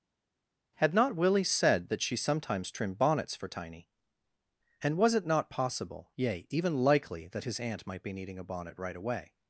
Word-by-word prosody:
Had 155 0 +3
not 235 +6 +5
Willie 185 +4 +4
said 90 - +4
that - - -2
she 120 - 0
sometimes 110 -7 -1
trimmed 95 -4 -5
bonnets - - +2
for - - -9
Tiny? 85 0 -11 0.9
And 145 +2 0
was 230 +3 +5
it 205 -7 +1
not 155 -2 +1
possible, 130 -1 -4
yea, 115 -9 -2
even 155 -3 0
likely 140 - +3
that - - -7
his 120 -3 -4
aunt 115 -6 -6
might 95 -2 -9
be 100 - -7
needing 95 0 -9
a - - -9
bonnet 90 -1 -9
right 90 -1 -6
away. 115 +3 -5
120 Hz, 185 wpm, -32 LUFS, 95-155 Hz, 0.9 s, not